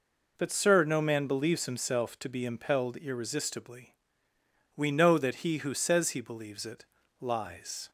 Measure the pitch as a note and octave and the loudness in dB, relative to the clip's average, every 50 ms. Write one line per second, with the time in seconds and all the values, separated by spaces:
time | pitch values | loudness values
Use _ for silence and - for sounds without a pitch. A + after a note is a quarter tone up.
0 | _ _ _ _ _ _ _ - F3 D#3+ - - - G#3 G3 F#3 D#3 D3+ D#3 D#3 | _ _ _ _ _ _ _ -6 -4 -4 -2 2 6 8 8 8 6 4 2 2
1 | D3+ D3+ D3 C#3+ C#3+ C3 C#3 C3+ C#3+ E3 E3+ - - - B2 A#2+ - - C3 A#2+ | 2 2 2 2 2 0 0 0 2 2 0 0 -2 -6 -6 -6 -4 0 0 0
2 | A#2 - - _ - C3+ B2 B2+ B2 A#2+ A#2 A2+ - - C#3+ C3+ B2+ B2 A#2+ - | 0 -2 -6 _ -10 -8 -6 -4 -4 -4 -6 -6 -2 0 0 0 0 -2 -6 -8
3 | E3+ C#3 C3 A#2+ A2+ G#2 C#3 D3+ - - - A#2 G2+ - A#2+ B2 A#2+ - _ _ | -8 -8 -6 -6 -6 -4 -4 -4 -6 -6 -8 -10 -12 -12 -18 -18 -20 -20 _ _
4 | _ _ _ _ _ _ _ _ _ _ _ _ _ _ _ - D3 D3 C#3+ D3 | _ _ _ _ _ _ _ _ _ _ _ _ _ _ _ -4 -2 0 4 6
5 | E3+ F3 E3+ D#3 C3 B2+ A#2+ - - E3+ D#3+ C#3 C3 C#3+ A#2+ - - - E3+ F3 | 6 8 6 6 2 -2 -2 -2 -2 -2 -2 -2 -2 -4 -4 -2 0 2 2 2
6 | E3 - - C3+ A2+ - A#2 A2+ A2 G#2 G#2 G2+ - A2+ G#2+ - - _ _ _ | 2 0 -4 -6 -8 -8 -12 -12 -12 -12 -10 -10 -10 -10 -12 -14 -20 _ _ _
7 | _ _ _ _ C3+ B2 A#2+ A2+ G#2 F2+ F2 F2 - - - - - - | _ _ _ _ -4 -2 -2 -2 -2 -6 -12 -14 -12 -12 -10 -10 -10 -12